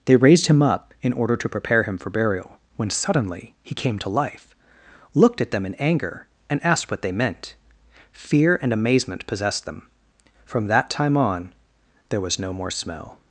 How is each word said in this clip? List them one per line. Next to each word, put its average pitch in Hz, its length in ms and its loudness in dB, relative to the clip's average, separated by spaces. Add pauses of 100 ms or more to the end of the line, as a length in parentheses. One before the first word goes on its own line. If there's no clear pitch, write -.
They 131 100 8
raised 135 320 8
him 147 140 6
up 120 400 0
in 123 120 -2
order 120 220 -2
to 113 140 -6
prepare 110 340 0
him 98 140 -6
for - 120 -10
burial, 101 480 -2 (180)
when 110 140 -4
suddenly 107 720 -4
he - 120 -10
came 110 240 -4
to 98 100 -6
life, 120 460 -4 (580)
looked 226 280 4
at 120 100 -2
them 98 140 -2
in 92 100 -8
anger, 143 520 -2 (220)
and 143 140 -2
asked - 260 0
what 104 120 -4
they 95 100 -4
meant. 104 440 -4 (560)
Fear 160 500 0
and 123 120 0
amazement 110 540 0
possessed 101 380 -4
them. 82 220 -12 (560)
From 107 240 -4
that 113 220 2
time 147 260 0
on 95 360 0 (580)
there 107 120 -2
was 92 160 -4
no 95 140 -6
more 92 200 -6
smell. - 460 -12 (140)